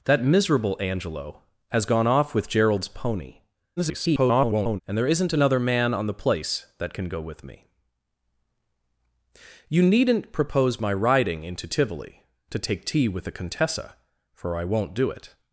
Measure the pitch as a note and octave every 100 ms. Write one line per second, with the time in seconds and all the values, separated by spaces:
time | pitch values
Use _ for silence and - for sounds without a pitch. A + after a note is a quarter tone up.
0 | - C#3 B2+ F3+ G3 C#3 G#2+ F#2+ F#2+ F#2+
1 | F2 D#2 C#2+ - _ _ _ A#2 G#2+ A2+
2 | A2+ C3+ C#3+ A2+ - A2 A2 G2+ - -
3 | B2 G#2 C2+ - _ _ _ - D#3+ C#3+
4 | E3+ C#3 B2+ B2 B2 G#2+ F#2+ F#2+ - G#2
5 | B2+ D#3+ F3+ D3+ C#3 C3 B2 B2 A#2+ G#2
6 | G#2+ G#2 C3 F2+ - - - _ F2 -
7 | F2+ E2 D#2+ D#2 C#2 G1+ _ _ _ _
8 | _ _ _ _ _ _ _ _ _ _
9 | _ _ _ - - - _ D#3+ F3+ A3
10 | B3 A3+ - - C#3+ C#3 C3 A2+ G#2+ G2
11 | A2+ C3+ G2+ D#2+ E2 F2+ - - B2 D#2+
12 | - - _ _ _ G#2+ - G2 - D#3
13 | A#2+ F2+ F2+ - F2 - D#3+ - - -
14 | _ _ _ _ F2 E2+ F2 A2 F2+ F2+
15 | B2+ - - _ _